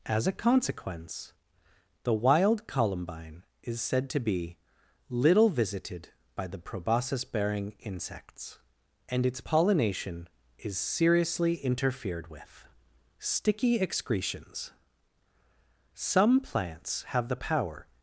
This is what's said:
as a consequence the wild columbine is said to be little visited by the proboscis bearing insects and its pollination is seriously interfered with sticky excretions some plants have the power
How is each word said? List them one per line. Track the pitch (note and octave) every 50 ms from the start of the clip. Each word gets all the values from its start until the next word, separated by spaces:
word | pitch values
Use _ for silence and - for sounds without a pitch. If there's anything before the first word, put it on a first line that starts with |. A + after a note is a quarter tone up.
| _
as | - A2 A2 A#2
a | F3+
consequence | G3 - - A#3 B3+ C4 - - - - - - F2 E2 E2 F2 - - - - _ _ _ _ _ _ _ _ _ _ _ _ _ _ _
the | B2 A2+
wild | G#2+ A2+ B2+ C#3+ E3 F#3+ G#3 A3+ G#3 -
columbine | - - C#3 A#2 G2+ F#2+ F2+ F2+ E2+ E2 E2 D#2+ D#2+ D#2 F2 _ _ _ _
is | - A#2+ A#2 A#2 -
said | - - C3 C3+ C3+
to | - C#3
be | A#2+ A2+ F#2+ F2+ E2+ E2 F2 _ _ _ _ _ _ _ _ _ _ _
little | B2+ A#2+ B2+ D#3 F#3 G#3 A3+ A3
visited | D#3+ B2 A2 - G#2 F#2+ - - F#2 E2+ - - _ _ _ _ _
by | - F#2+
the | F2+ F2+
proboscis | F2 - - - F#2+ E2 A2 A2+ A#2+ B2 - C#3 B2 -
bearing | - - A2 G2+ G#2 G#2 G#2 G2+ G2+ -
insects | _ - G#2+ F#2+ F2 - - F#2+ - _ - _ - - - - _ _ _ _ _ _ _ _ _ _ -
and | B2+ B2+ B2
its | B2+ B2+ -
pollination | - - D#3+ D#3 E3+ G3+ G#3 D#3+ A#2+ G#2 F#2 - - G2 E2+ E2+ E2+ - _ _ _ _ _
is | _ - G#2+ F#2+ -
seriously | - - - - E3 E3+ E3+ E3+ E3+ E3 - - E3+ E3+ E3+
interfered | D#3+ - B2+ B2 B2 C3+ C3+ B2+ - - G2+ F2 E2+ D#2+ -
with | D#2 C#2+ - - - - - - _ - _ _ _ _ _ _ _ _
sticky | - - - - _ G#3+ G#3 - - A#3+ A#3+ G#3
excretions | F#3 - - - - - A#2 F#2+ - - - D#2+ D2+ - - - - - - _ _ _ _ _ _ _ _ _ _ _ _ _ _ _ _ _ _ _ _ _ _ _ _
some | - - - - F#3 G3+ A3+ B3+ C4
plants | C4 - - A2 F#2+ - E3 - - - - - - -
have | - B2 A#2 A#2
the | B2+
power | - - - D#3+ C#3+ G#2 E2 D2+ - - _ _ _